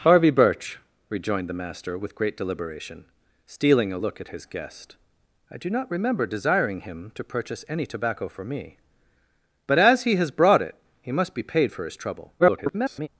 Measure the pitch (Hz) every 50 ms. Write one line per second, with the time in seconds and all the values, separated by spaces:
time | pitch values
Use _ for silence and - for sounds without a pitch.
0 | - 160 175 175 165 156 135 123 123 101 87 - - - - - _ _ _ _
1 | _ _ 107 95 85 110 104 95 90 87 90 90 90 87 87 - - 90 87 92
2 | 104 101 - - 110 107 - - 101 92 92 - 85 82 78 76 - - 85 80
3 | 85 _ _ _ _ _ _ _ _ _ - - - 143 143 120 110 95 92 90
4 | 101 101 - - 90 - - 85 - _ - 87 76 - - - - _ - _
5 | _ _ _ _ _ _ _ _ _ _ - - - 185 208 254 262 262 175 175
6 | 208 247 247 165 120 92 107 - - 143 180 196 151 107 95 87 - 101 85 82
7 | 90 113 _ - - _ - 120 113 - 120 - - - 151 170 135 - - 104
8 | 113 117 107 - 104 90 - - 95 110 143 127 82 80 - _ _ _ _ _
9 | _ _ _ _ _ _ _ _ _ _ _ _ _ - 139 156 190 226 262 247
10 | - 240 214 180 175 147 - - 160 190 196 143 92 78 - _ _ _ _ _
11 | _ 127 127 165 185 - _ - 107 - - 165 147 110 - - 85 80 - -
12 | - 107 90 82 80 - _ _ 175 180 196 - - - - 202 247 - - -
13 | 151 - _